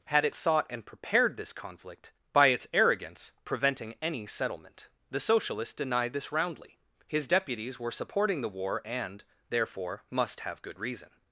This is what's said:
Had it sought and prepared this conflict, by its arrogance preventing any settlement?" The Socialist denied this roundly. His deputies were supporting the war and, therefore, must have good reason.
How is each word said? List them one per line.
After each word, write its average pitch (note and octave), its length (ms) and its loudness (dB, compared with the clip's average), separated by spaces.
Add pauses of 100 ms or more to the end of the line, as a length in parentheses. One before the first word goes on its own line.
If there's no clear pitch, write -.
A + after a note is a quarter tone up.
Had D3 200 4
it C#3 100 0
sought D#3 360 2
and A#2+ 160 -6
prepared A3 520 0
this G2 140 -8
conflict, - 600 -12 (200)
by C#3+ 160 8
its B2+ 260 2
arrogance A#2+ 580 2 (120)
preventing A#2+ 580 -2
any D3+ 240 -4
settlement?" G#2 640 -6 (220)
The C3+ 80 -2
Socialist A#2 580 2
denied B2 360 0
this C#3 180 -4
roundly. D#3+ 460 -4 (300)
His D3+ 200 0
deputies B2+ 520 0
were A#2 120 -2
supporting F#3+ 500 0
the A2+ 80 -2
war F#2+ 360 -2
and, G#2+ 380 -6 (260)
therefore, G2+ 600 -2
must B2+ 320 -2
have - 200 -6
good F2 180 -12
reason. A2+ 340 -8 (200)